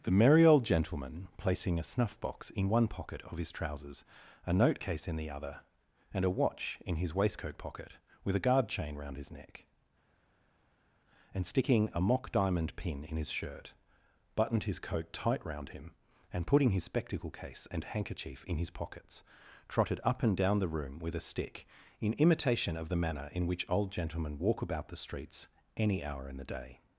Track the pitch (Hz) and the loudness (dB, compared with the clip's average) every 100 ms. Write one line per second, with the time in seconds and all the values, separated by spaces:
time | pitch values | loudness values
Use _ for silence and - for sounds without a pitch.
0 | - 95 120 160 165 151 117 85 80 76 | 4 6 8 10 10 8 6 2 2 -2
1 | 65 78 92 - 92 92 - 85 80 - | -6 -8 -12 -2 0 2 2 0 0 0
2 | 117 - - - - - 98 113 113 - | 0 -2 -8 -8 -8 -2 2 4 2 0
3 | - - - 82 82 - 78 73 71 71 | -8 -10 -8 -6 -6 -4 -6 -6 -10 -12
4 | - - - - - 92 127 - - 82 | -16 -20 -20 -10 0 4 4 2 -4 -4
5 | - 80 78 71 71 71 _ _ _ _ | -2 -4 -4 -6 -8 -10 _ _ _ _
6 | _ 98 92 98 143 - - - - 80 | _ 0 0 2 -2 -2 -10 -8 -4 -2
7 | 87 85 107 - 78 - - - - - | 0 2 0 0 -10 -8 -10 -10 -14 -18
8 | _ _ - 95 123 131 110 - 76 73 | _ _ -2 2 4 4 2 -4 -4 -6
9 | 71 69 71 71 - - _ _ _ _ | -8 -8 -10 -12 -16 -20 _ _ _ _
10 | _ _ _ _ _ _ _ _ _ _ | _ _ _ _ _ _ _ _ _ _
11 | _ _ _ 95 95 - 127 117 107 85 | _ _ _ -2 0 0 4 4 4 2
12 | 95 123 - 110 98 87 80 - 92 71 | 2 2 2 2 2 2 0 -4 -6 -6
13 | 78 80 78 - 73 71 - _ _ _ | -4 -4 -2 -4 -6 -10 -16 _ _ _
14 | _ _ _ - 110 113 101 87 - 85 | _ _ _ 0 2 2 0 -4 -2 -4
15 | 80 - 117 127 85 73 73 71 78 _ | -2 -2 0 0 -4 -8 -8 -12 -16 _
16 | _ _ _ 90 - 143 135 92 - 123 | _ _ _ -4 4 4 6 2 0 -4
17 | - 85 82 - 73 - - 85 - 107 | -2 -6 -6 -8 -10 -10 -6 -4 -4 -4
18 | 101 92 73 69 - 80 85 - - - | -4 -8 -10 -12 -4 -2 -2 -4 -8 -10
19 | - - _ - - - - - 104 92 | -12 -14 _ -20 -20 -20 -4 0 2 2
20 | 117 - 117 95 95 104 90 78 69 71 | 0 2 2 4 4 4 2 -2 -4 -4
21 | 82 82 - - 73 - - - - _ | -4 -4 -4 -4 -6 -10 -20 -20 -20 _
22 | 104 - 165 165 135 120 - 80 80 87 | -2 4 4 6 2 0 0 -2 0 0
23 | 82 73 71 87 87 90 - 92 101 92 | 0 -2 -4 -2 0 -2 0 0 0 -2
24 | 80 85 78 73 95 113 82 78 - 85 | -4 -2 -4 0 0 0 -2 -4 -6 -8
25 | - 69 78 - - _ _ - 107 92 | -6 -8 -8 -10 -10 _ _ -2 0 0
26 | 73 69 67 67 65 67 64 62 _ | -4 -6 -8 -10 -8 -8 -8 -16 _